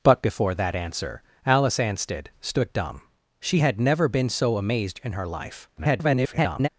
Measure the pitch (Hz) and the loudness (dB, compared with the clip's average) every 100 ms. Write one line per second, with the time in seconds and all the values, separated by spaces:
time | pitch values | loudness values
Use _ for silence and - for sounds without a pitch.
0 | 135 127 110 - 101 90 92 90 85 - | 8 6 2 0 -2 0 -2 -4 -6 -8
1 | 71 57 _ _ 135 131 139 - 113 98 | -8 -10 _ _ 2 4 2 0 -2 -4
2 | - 80 - _ - 143 123 - 78 - | -6 -8 -10 _ -4 -2 -2 -4 -6 -10
3 | _ _ _ _ - 175 147 104 127 156 | _ _ _ _ -2 2 2 2 0 2
4 | 151 131 127 - 127 107 101 120 98 - | 2 2 -2 0 0 2 0 0 -2 -6
5 | 123 95 90 82 71 - - - 156 131 | -8 -6 -6 -6 -10 -14 -20 -4 0 0
6 | 151 127 131 - 147 143 139 | 2 2 0 0 -2 0 -2